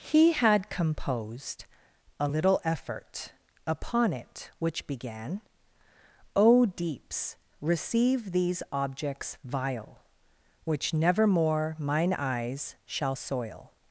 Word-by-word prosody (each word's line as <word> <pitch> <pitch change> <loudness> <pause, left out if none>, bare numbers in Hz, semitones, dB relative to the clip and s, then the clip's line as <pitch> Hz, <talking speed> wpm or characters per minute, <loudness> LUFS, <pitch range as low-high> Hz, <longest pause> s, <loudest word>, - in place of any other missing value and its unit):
He 315 +2 +7
had 215 - +4
composed 130 - -3 0.5
"a 145 - +1
little 155 +7 +3
effort" 165 -2 -5 0.3
upon 215 +7 +1
it - - -10
which 165 -1 -2
began, 125 - -6 1.0
"O 235 +4 +8
deeps, 170 - -2 0.3
receive 230 - +1
these 180 0 +1
objects 140 0 -3
vile, 130 -3 -5 0.6
Which 155 +1 -1
nevermore 160 -3 +3
mine 155 +5 +1
eyes 130 -3 -3
shall 135 -4 -2
soil." 125 -4 -5
160 Hz, 95 wpm, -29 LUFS, 135-185 Hz, 1.0 s, O